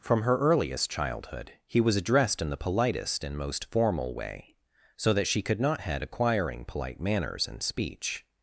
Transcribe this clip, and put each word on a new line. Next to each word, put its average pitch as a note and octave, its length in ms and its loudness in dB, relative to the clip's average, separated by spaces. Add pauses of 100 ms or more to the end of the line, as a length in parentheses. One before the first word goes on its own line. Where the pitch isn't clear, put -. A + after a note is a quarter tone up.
From A#2 220 2
her B2 160 2
earliest B2+ 500 2
childhood, A#1+ 640 -6 (140)
he A#2+ 140 4
was A2+ 160 6
addressed A2+ 440 2
in D#2+ 100 0
the C#2 60 -2
politest F#2+ 680 0
and C#2+ 120 -4
most C#2+ 280 -4
formal E2 500 0
way, G#1 400 -8 (400)
so - 180 2
that G2 140 2
she - 160 0
could G#2 160 0
not C#3+ 220 0
head C#2 220 -2
acquiring E2 640 0
polite C2 360 -6
manners E2 480 0
and - 120 -10
speech. - 640 -4 (180)